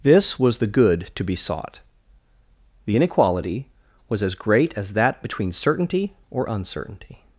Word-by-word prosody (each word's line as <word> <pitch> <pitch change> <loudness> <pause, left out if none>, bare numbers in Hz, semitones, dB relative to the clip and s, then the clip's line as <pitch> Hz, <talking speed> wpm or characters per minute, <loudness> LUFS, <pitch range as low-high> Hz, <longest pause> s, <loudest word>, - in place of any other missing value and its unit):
This 170 +7 +6
was 125 -3 +3
the 115 - 0
good 85 -3 +3
to - - -4
be 95 -1 -3
sought. - - -5 1.0
The - - +1
inequality 115 +9 +1 0.4
was 105 -3 -2
as 95 -1 -1
great 110 - +2
as 100 0 -6
that 115 +5 +2
between 95 -4 -5
certainty 180 - -1
or 130 0 -3
uncertainty. 100 -5 -9
110 Hz, 145 wpm, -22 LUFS, 95-140 Hz, 1.0 s, This